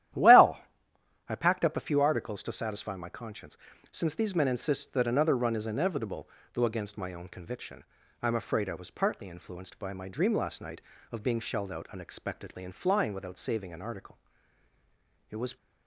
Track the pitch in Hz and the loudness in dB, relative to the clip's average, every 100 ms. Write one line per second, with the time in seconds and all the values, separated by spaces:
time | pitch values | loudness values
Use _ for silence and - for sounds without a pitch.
0 | _ 113 180 240 110 - - _ _ _ | _ 4 10 12 10 4 -18 _ _ _
1 | _ _ - 113 170 185 156 147 - 143 | _ _ -8 0 2 2 0 0 0 2
2 | 143 135 - 104 - - 113 104 - 92 | 4 2 -4 -6 -6 -4 -4 -4 -6 -8
3 | 87 - 113 104 - - - - - - | -8 -10 -12 -12 -16 -20 -20 -20 -10 -2
4 | 165 - 214 180 135 127 - 139 - 131 | -2 0 0 2 2 2 0 0 0 0
5 | 120 127 156 127 120 113 110 110 185 156 | 2 4 4 2 2 0 -2 -2 -2 -2
6 | 107 82 - - - - 117 110 104 - | -4 -6 -8 -20 -10 0 0 0 -4 -6
7 | 92 87 90 - 87 123 - 67 - _ | -8 -8 -12 -12 -10 -10 -10 -14 -20 _
8 | _ _ 120 117 - 117 98 82 90 - | _ _ 0 0 0 0 0 -6 -10 -2
9 | 202 226 98 87 - 90 95 - 98 95 | -2 -2 -10 -12 -10 -10 -10 -8 -8 -6
10 | 95 95 214 190 90 - 82 82 - - | -8 0 0 2 -2 -4 -8 -10 -16 -20
11 | - 113 113 117 - 113 98 82 - 95 | -10 -4 -2 -2 -2 -4 -4 -6 -8 -10
12 | 87 - - - 98 - 92 - 180 202 | -8 -6 -6 -8 -12 -10 -10 -4 0 2
13 | 131 95 92 95 - 113 92 82 104 104 | 2 -2 -6 -6 -2 -2 -4 -8 -8 -8
14 | - - _ _ _ _ _ _ _ _ | -12 -20 _ _ _ _ _ _ _ _
15 | _ _ _ 110 123 - _ _ | _ _ _ -6 -6 -8 _ _